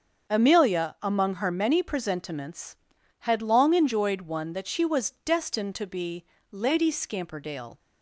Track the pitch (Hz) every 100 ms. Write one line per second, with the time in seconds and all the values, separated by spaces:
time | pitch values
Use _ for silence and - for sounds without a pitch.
0 | _ _ _ 214 240 339 262 170 160 -
1 | 196 202 190 185 190 180 220 330 349 285
2 | 214 180 - 156 143 - - - _ _
3 | _ _ - 226 220 233 294 349 294 220
4 | 202 190 165 160 160 180 190 - 330 302
5 | - _ - 330 - - 202 190 196 185
6 | 175 170 _ _ _ 196 240 320 320 -
7 | - 196 170 156 151 143 120 - _ _